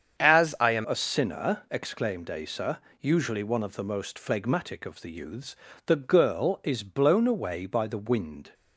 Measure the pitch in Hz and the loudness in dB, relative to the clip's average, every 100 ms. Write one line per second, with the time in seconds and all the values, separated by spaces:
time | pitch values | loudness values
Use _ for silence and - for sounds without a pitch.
0 | _ _ 147 160 165 - 117 113 110 131 | _ _ 6 6 6 2 2 2 -2 -4
1 | - - 113 71 110 208 _ 123 - - | -2 0 -2 -2 -4 -4 _ -8 -8 -4
2 | 113 92 85 80 78 - 101 156 _ _ | -4 -4 -8 -8 -8 -6 -6 -6 _ _
3 | 139 170 120 107 104 117 104 - 101 101 | 0 2 2 -4 -2 -2 -2 -6 -4 -4
4 | 95 - - 110 107 165 - - 92 - | -4 -12 -4 -2 0 -2 -4 -12 -12 -12
5 | 85 82 73 113 143 - - - - 156 | -12 -10 -10 -12 -14 -18 -20 -16 0 0
6 | 131 180 131 85 143 196 170 120 101 139 | 6 6 6 2 -2 -2 -4 -6 -6 2
7 | 139 196 240 214 98 87 98 117 110 107 | 4 6 2 0 -4 -6 -2 -2 -2 -4
8 | 110 120 80 71 - _ _ | 0 -2 -2 -12 -16 _ _